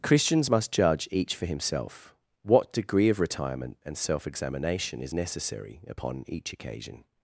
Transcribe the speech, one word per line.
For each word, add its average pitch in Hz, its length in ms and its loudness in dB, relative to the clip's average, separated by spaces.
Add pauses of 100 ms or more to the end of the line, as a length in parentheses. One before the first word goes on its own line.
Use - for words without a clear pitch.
Christians 147 480 4
must 113 240 2
judge 82 400 4
each 92 240 0
for 107 100 -4
himself, 73 680 -6 (300)
what 113 280 6
degree 101 380 4
of 101 100 2
retirement 65 640 -4
and 73 140 -10
self - 300 -2
examination 71 760 -4
is 71 140 -8
necessary 53 760 -6
upon 64 400 -8
each - 260 -8
occasion. 55 520 -14 (180)